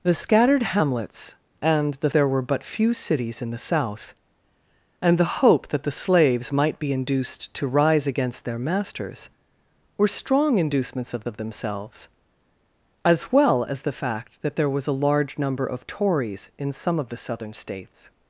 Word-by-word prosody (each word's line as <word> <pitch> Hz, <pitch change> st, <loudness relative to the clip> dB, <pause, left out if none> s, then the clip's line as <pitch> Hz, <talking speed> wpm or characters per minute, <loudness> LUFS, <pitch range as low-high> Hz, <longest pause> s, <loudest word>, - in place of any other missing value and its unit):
The 175 Hz, -1 st, +3 dB
scattered 240 Hz, -, +5 dB
hamlets 135 Hz, -, -2 dB, 0.3 s
and 150 Hz, -2 st, +2 dB
the 150 Hz, +2 st, 0 dB
there 150 Hz, -3 st, +5 dB
were 135 Hz, -1 st, +1 dB
but 135 Hz, +1 st, -2 dB
few 230 Hz, +2 st, +1 dB
cities 125 Hz, -, -3 dB
in 120 Hz, -, -4 dB
the 115 Hz, -, -6 dB
South, 120 Hz, -8 st, -3 dB, 0.9 s
and 175 Hz, -1 st, +5 dB
the 175 Hz, +8 st, +1 dB
hope 245 Hz, -, +6 dB
that 145 Hz, -2 st, -2 dB
the 145 Hz, -, -2 dB
slaves 145 Hz, -8 st, +3 dB
might 145 Hz, +2 st, +1 dB
be 145 Hz, -2 st, -2 dB
induced 130 Hz, 0 st, -2 dB
to 140 Hz, -, -3 dB
rise 145 Hz, +2 st, +3 dB
against 130 Hz, -2 st, -3 dB
their 115 Hz, -1 st, -4 dB
masters, 185 Hz, +11 st, -4 dB, 0.7 s
were 210 Hz, +1 st, +5 dB
strong 270 Hz, +6 st, +2 dB
inducements 135 Hz, -7 st, -1 dB
of 120 Hz, -2 st, -6 dB
of 115 Hz, -3 st, -7 dB
themselves, 110 Hz, -2 st, -7 dB, 0.9 s
as 170 Hz, +7 st, +3 dB
well 270 Hz, -, +5 dB
as 140 Hz, +1 st, -6 dB
the 150 Hz, -4 st, -3 dB
fact 120 Hz, -4 st, -6 dB
that 150 Hz, -1 st, -3 dB
there 155 Hz, -3 st, +2 dB
was 140 Hz, -1 st, -2 dB
a 140 Hz, -2 st, -1 dB
large 145 Hz, 0 st, +1 dB
number 135 Hz, -2 st, -1 dB
of 125 Hz, 0 st, -7 dB
Tories 140 Hz, -, -2 dB
in 140 Hz, -1 st, -4 dB
some 170 Hz, +3 st, -1 dB
of 135 Hz, -, -5 dB
the 120 Hz, -, -9 dB
Southern 115 Hz, -3 st, -7 dB
states. 95 Hz, -4 st, -10 dB
140 Hz, 170 wpm, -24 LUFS, 125-165 Hz, 0.9 s, hope